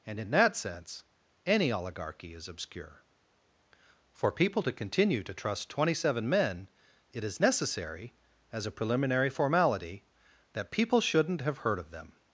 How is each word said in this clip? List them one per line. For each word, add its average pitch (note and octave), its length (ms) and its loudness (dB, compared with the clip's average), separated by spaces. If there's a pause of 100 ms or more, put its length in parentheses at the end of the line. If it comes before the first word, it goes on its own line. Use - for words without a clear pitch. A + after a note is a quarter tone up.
And G#2+ 140 -8
in G#2 120 -6
that G#3+ 240 4
sense - 480 -10 (420)
any F#3 260 4
oligarchy F2 640 -6
is E2 140 -12
obscure. E2+ 560 -12 (1080)
For A2 200 0
people G3+ 320 2
to C3 80 -2
continue B2 520 0
to G2 100 -8
trust - 360 -6
twenty D#3+ 240 0
seven A#2+ 360 0
men A2 400 0 (440)
it A2+ 100 -4
is G#2+ 180 -2
necessary, G#2+ 760 0 (380)
as G#2+ 140 -4
a G#2 60 -2
preliminary B2+ 580 2
formality, C3+ 760 0 (480)
that G#2 180 -6
people A3+ 300 2
shouldn't D#3+ 420 2
have C3+ 160 -2
heard G#2+ 200 0
of D#2 120 -10
them. D#2+ 260 -14 (180)